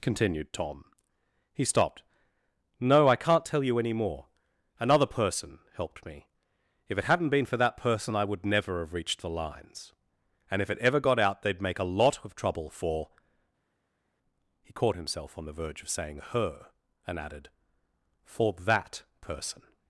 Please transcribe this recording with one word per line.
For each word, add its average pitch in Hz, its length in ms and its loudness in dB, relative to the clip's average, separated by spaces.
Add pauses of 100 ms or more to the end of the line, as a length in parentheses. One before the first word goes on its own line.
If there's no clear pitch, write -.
continued 95 520 -2
Tom. 73 320 -8 (680)
He 135 120 -2
stopped. - 380 2 (760)
"No, 139 280 8
I 127 80 8
can't 165 300 2
tell 147 180 0
you 120 160 2
any 117 140 0
more. 104 340 -2 (520)
Another 139 260 6
person 85 540 -2 (160)
helped - 300 -8
me. 73 220 -14 (640)
If 95 80 -2
it 98 80 -2
hadn't 170 240 2
been 135 160 2
for 123 120 -4
that 117 200 2
person 113 380 -2
I 104 100 2
would 101 200 -6
never 101 340 0
have 80 140 -6
reached - 280 -4
the 87 80 -8
lines. - 640 -10 (560)
And 98 120 -2
if 98 80 -2
it 107 100 -4
ever 127 200 4
got 131 200 2
out 98 240 2
they'd 95 180 -2
make 92 180 -2
a 92 140 -2
lot 117 320 4
of 104 100 -14
trouble 80 340 -4
for..." 80 420 -4 (1500)
He - 100 -20
caught 107 220 0
himself 80 420 -10
on 82 80 -10
the 78 80 -12
verge 78 280 -8
of - 80 -14
saying 76 300 -8 (120)
"her," 101 400 -4 (340)
and 85 140 -6
added, 73 300 -14 (720)
"for 110 300 0
that 95 500 -2 (180)
person." - 420 -10 (260)